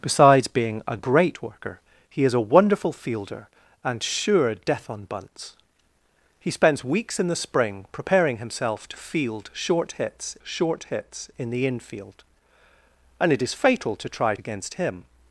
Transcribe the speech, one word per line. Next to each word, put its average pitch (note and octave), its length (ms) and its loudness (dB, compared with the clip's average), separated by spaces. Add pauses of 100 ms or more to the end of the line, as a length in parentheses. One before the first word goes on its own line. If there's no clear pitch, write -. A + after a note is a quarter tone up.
Besides C#3 460 6
being A2+ 400 -2
a A#2+ 100 -4
great C#3 460 0
worker, G2+ 380 -12 (280)
he C#3+ 160 -2
is B2+ 100 4
a B2 60 4
wonderful F3+ 520 4
fielder A2 560 -8 (360)
and A#2+ 180 -4
sure C#3+ 540 2
death - 340 -4
on G#2 140 -10
bunts. - 500 -12 (880)
He F3+ 100 -4
spends D3+ 340 4
weeks F3 360 -2
in F#3 80 2
the E3+ 80 0
spring G2+ 560 -2
preparing E3 460 2
himself A2 500 -6
to - 80 -16
field A2+ 560 -4
short - 460 -2
hits - 440 -8
short - 480 -4
hits - 480 -8
in A#2+ 120 -6
the B2 160 0
infield, A2 580 -8 (920)
and E3+ 140 4
it B2+ 80 2
is B2 140 -2
fatal A#3+ 420 2
to - 120 -10
try A2+ 300 0
against - 360 -8
him. G2 300 -6 (260)